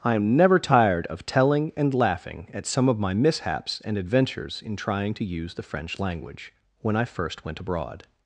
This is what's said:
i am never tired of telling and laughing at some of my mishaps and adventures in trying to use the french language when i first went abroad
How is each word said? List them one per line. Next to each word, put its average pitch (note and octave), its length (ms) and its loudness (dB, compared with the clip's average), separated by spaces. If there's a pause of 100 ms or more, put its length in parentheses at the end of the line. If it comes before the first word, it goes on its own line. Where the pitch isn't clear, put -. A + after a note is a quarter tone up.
i A#2 120 2
am G#2 200 4
never F#3 220 6
tired G#2+ 500 4
of - 200 -10
telling D3 500 2
and C#3+ 160 2
laughing A2 600 -2
at G2 120 -8
some C3 240 2
of A#2+ 80 2
my G2 160 0
mishaps G#2+ 680 0
and G#2 160 -4
adventures A2 600 -2
in G#2+ 160 -8
trying G2+ 380 -4
to A2 100 -6
use F2 300 -6
the - 80 -10
french - 380 -10
language E2 540 -6 (260)
when A2 160 -2
i A#2 100 2
first - 400 -8
went D#2+ 140 -8
abroad E2 480 -6 (180)